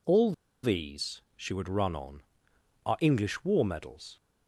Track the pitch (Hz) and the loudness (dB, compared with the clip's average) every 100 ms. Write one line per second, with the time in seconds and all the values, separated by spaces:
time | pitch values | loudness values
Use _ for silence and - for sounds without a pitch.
0 | - 196 233 170 _ _ 127 90 76 71 | 6 4 4 0 _ _ 0 0 -2 -10
1 | - - _ _ - 95 90 98 98 78 | -10 -10 _ _ -6 -6 -2 0 0 -2
2 | 67 73 _ _ _ _ _ _ - 110 | -8 -16 _ _ _ _ _ _ -4 2
3 | 156 127 104 - 175 202 107 80 67 60 | 2 2 0 -4 0 2 2 -2 -10 -16
4 | - - _ _ | -20 -20 _ _